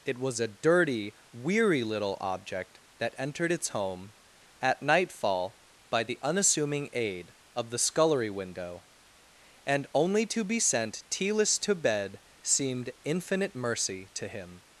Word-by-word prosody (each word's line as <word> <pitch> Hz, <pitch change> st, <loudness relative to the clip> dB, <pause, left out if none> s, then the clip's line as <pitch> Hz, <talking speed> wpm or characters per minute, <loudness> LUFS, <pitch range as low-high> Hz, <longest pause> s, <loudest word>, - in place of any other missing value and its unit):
It 135 Hz, -, -3 dB
was 130 Hz, -2 st, -3 dB
a 115 Hz, -, 0 dB
dirty, 125 Hz, -, +2 dB, 0.2 s
weary 170 Hz, -, +2 dB
little 105 Hz, -3 st, -3 dB
object 95 Hz, -1 st, -6 dB, 0.2 s
that 115 Hz, 0 st, -3 dB
entered 145 Hz, +6 st, -2 dB
its 170 Hz, -1 st, 0 dB
home, 95 Hz, +1 st, -6 dB, 0.5 s
at 130 Hz, 0 st, +2 dB
nightfall, 140 Hz, -, +1 dB, 0.3 s
by 115 Hz, -, +2 dB
the 120 Hz, +2 st, -7 dB
unassuming 145 Hz, -2 st, +3 dB
aid 100 Hz, -7 st, -4 dB, 0.2 s
of 120 Hz, -1 st, -4 dB
the 120 Hz, 0 st, -4 dB
scullery 150 Hz, -5 st, +4 dB
window: 90 Hz, -3 st, -10 dB, 0.8 s
and 140 Hz, 0 st, 0 dB
only 205 Hz, +7 st, +3 dB
to 225 Hz, +1 st, -2 dB
be 230 Hz, +3 st, -1 dB
sent 115 Hz, -, +2 dB
tealess 210 Hz, +1 st, +3 dB
to 205 Hz, 0 st, +1 dB
bed 100 Hz, -, -1 dB, 0.2 s
seemed 130 Hz, -2 st, +1 dB
infinite 185 Hz, +5 st, -2 dB
mercy 110 Hz, -6 st, -2 dB
to -, -, -5 dB
him. 90 Hz, -2 st, -14 dB
130 Hz, 140 wpm, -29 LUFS, 105-170 Hz, 0.8 s, scullery